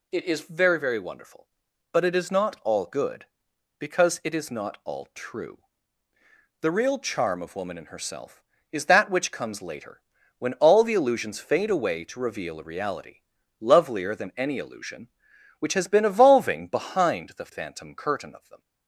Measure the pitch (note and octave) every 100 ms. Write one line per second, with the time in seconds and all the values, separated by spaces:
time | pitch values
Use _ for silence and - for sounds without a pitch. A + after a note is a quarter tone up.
0 | _ F3+ F3+ D3+ - E3 F#3 E3 C#3 A2+
1 | F2 C2+ - - _ _ _ _ _ E3+
2 | F3 F3+ F3 F#3+ G#3 - A2 G#2+ F2+ C#3
3 | G2+ - - _ _ _ _ _ D3 -
4 | F3 - D#3+ D#3+ D3 A#2 G2+ - - C#2
5 | C#2 - - A#2 C#2+ G1+ _ _ _ _
6 | _ _ _ _ _ _ D#3+ F#3 C4 C#4
7 | - - A2+ F2+ E2+ G2 F2+ F2 D2+ F2
8 | - D2 - _ _ _ _ D3+ - F#3
9 | G3+ F3+ F3+ - A#2 G2+ F2 D2 - -
10 | _ _ _ _ B2 B2+ D3+ G3+ A#3 G#3+
11 | B2+ A2+ A2 G2+ - D#3 G#3+ F3+ G#2 E2
12 | E2 B2 B2 G#2 E2+ D#2 D2+ E2+ G2+ E2+
13 | - _ _ _ _ _ A2 D#3+ C#3+ G#2+
14 | F2+ G#2 G2 - C3+ B2+ C#2 A#1 - -
15 | - _ _ _ _ _ D#3 G3 F3+ G#3
16 | G#3+ F#3+ C4 C4+ C#3+ D#2 F#2 A#2 - F#3+
17 | F3 G2+ D#2+ - E2+ - D#2 - D#2 C#2+
18 | - C#3 D2+ A#1 _ - _ _